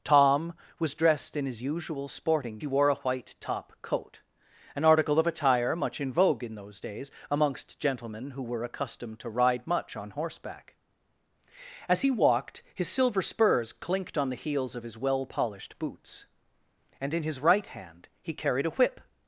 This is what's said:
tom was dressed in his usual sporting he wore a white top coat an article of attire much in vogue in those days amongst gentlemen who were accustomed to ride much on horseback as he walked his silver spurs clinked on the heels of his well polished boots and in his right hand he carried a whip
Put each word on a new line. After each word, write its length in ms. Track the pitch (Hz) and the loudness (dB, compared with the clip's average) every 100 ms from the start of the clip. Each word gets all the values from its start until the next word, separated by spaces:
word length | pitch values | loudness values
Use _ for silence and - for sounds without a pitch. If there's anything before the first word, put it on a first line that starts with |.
tom 500 | - 147 139 143 170 - - _ | 8 8 8 4 0 -10 -20 _
was 160 | 156 | -2
dressed 420 | - 165 151 - 151 | 4 4 4 0 -2
in 80 | |
his 160 | 139 113 | -4 -4
usual 460 | 131 165 156 143 139 | -4 -4 -4 -6 -4
sporting 520 | - - 156 123 107 | -4 0 0 0 -6
he 100 | 143 | -2
wore 220 | 135 143 | 2 4
a 60 | |
white 400 | 135 131 131 - - | 2 0 -2 -6 -12
top 340 | - 113 - _ | -6 -6 -6 _
coat 400 | - 147 - - _ _ _ _ - | -2 -2 -2 -20 _ _ _ _ -12
an 100 | 143 | 2
article 340 | 160 156 151 147 | 6 6 4 2
of 80 | 160 | 2
attire 480 | - 139 123 120 | 2 2 4 2
much 260 | 170 135 - | 0 -4 -4
in 100 | 139 | -2
vogue 320 | 127 185 120 | 2 2 2
in 120 | 120 | -4
those 260 | 107 101 104 | -8 -10 -8
days 300 | 113 104 143 - - | -8 -8 -10 -12 -4
amongst 480 | 147 151 120 - - | 0 0 0 -10 -2
gentlemen 520 | 143 127 117 107 139 | -2 -2 -8 -8 -8
who 120 | 131 | -8
were 220 | 120 120 | -6 -4
accustomed 540 | 120 - 131 - 117 110 | -6 -6 -6 -6 -10 -8
to 100 | 120 | -6
ride 380 | 110 123 127 160 | 2 2 2 -2
much 280 | 170 - | -4 -4
on 160 | 113 104 | -10 -8
horseback 680 | 139 160 - 104 - - _ _ _ _ _ _ _ _ - - - - | -6 -6 -6 -10 -12 -18 _ _ _ _ _ _ _ _ -20 -18 -16 -2
as 140 | 180 | 2
he 100 | 269 | 2
walked 520 | 233 147 120 - - _ | 4 4 4 -2 -18 _
his 160 | - 170 | -4 -2
silver 320 | - 254 202 | 2 2 2
spurs 520 | - - 214 131 113 | -2 2 4 4 0
clinked 440 | - - 190 180 160 | -6 -2 -2 -2 -2
on 120 | 135 | -2
the 80 | 127 | -4
heels 380 | 156 143 131 | -2 -2 -2
of 80 | 123 | -6
his 140 | 113 110 | -8 -4
well 300 | 131 135 131 | -2 -2 -2
polished 500 | - 120 98 - - | -2 -2 -4 -14 -6
boots 480 | 151 - - - - _ _ _ _ _ _ _ | -8 -6 -8 -8 -12 _ _ _ _ _ _ _
and 140 | 139 | -4
in 100 | 165 | -2
his 180 | 156 131 | -2 0
right 260 | 151 202 - | 4 2 0
hand 420 | 113 87 85 - _ | -14 -14 -18 -20 _
he 100 | - | -10
carried 320 | 156 147 127 | -4 -2 0
a 60 | 156 | -2
whip 300 | - 240 - - _ | 2 0 0 -20 _